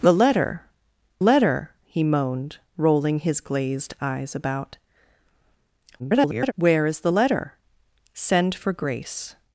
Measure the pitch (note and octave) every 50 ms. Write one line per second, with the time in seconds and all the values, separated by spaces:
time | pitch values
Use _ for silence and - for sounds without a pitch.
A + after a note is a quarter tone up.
0 | - F3+ E3+ F3+ A#3 C#4 B3+ F#3+ C#3 - - E3+ - _ _ _ _ _ _ _
1 | _ _ _ _ F#3 G#3+ C4 D4 A#3+ E3 B2+ - - - _ _ _ _ _ E3+
2 | D#3 D#3 D3+ D3 C#3 B2+ B2+ B2+ C3 D3+ - - _ _ _ - D#3 D#3+ D3+ D3
3 | C#3+ D3+ D3+ D3+ D#3 E3+ D3 - _ - C#3 C#3 C3+ C3 C3+ C3+ - - - _
4 | C#3 C#3 C3 C3 C3+ C3+ - - D3+ C3+ C3+ C3+ C#3 _ - _ _ _ _ _
5 | _ _ _ _ _ _ _ _ _ _ _ _ _ _ _ _ _ - - _
6 | B2 C3+ G3+ B3+ C#4+ D3 - A2 C4 - - - E3+ E3+ E3 D#3 D3+ D#3 D#3 -
7 | - F3 F3 G3 A#3+ C4+ B3 - - - _ _ _ _ _ _ _ _ _ _
8 | _ _ _ - - - F#3+ F3 F3+ F#3 F3+ - - G3 F3+ - D#3 C#3+ B2 -
9 | - - - - - - - _ _ _